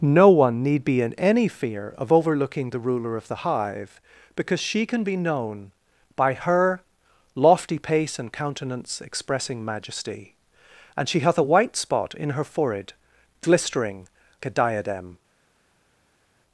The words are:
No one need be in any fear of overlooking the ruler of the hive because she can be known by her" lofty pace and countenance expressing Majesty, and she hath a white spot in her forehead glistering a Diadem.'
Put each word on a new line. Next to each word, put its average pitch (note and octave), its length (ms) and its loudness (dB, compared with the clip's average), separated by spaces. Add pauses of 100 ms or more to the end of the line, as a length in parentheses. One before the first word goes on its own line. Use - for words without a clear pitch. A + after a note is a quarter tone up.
No D#3+ 260 8
one B2+ 340 4
need C#3+ 200 0
be C3 180 2
in A#2 120 -2
any G#3+ 340 2
fear G#2+ 480 -6
of B2+ 160 -2
overlooking D3 600 2
the B2+ 80 -6
ruler A#2 360 -2
of A2 120 -10
the - 180 -8
hive G#2 540 -4 (360)
because - 240 -2
she A3 280 -2
can A#3 160 -2
be G3 120 -2
known A#2+ 520 -4 (480)
by C3+ 180 2
her" F3+ 480 0 (540)
lofty E3 420 4
pace D#3 400 -2
and A#2 160 -10
countenance C3+ 720 -8
expressing C3 580 -6
Majesty, G#2+ 680 -10 (640)
and C#3+ 100 -4
she F3 120 0
hath D#3+ 180 2
a D#3+ 60 2
white E3+ 320 2
spot - 400 -4
in D3 160 -6
her C#3+ 120 -4
forehead A2 500 -4 (500)
glistering A2 640 0 (380)
a D3 60 -6
Diadem.' G2+ 680 -2 (1400)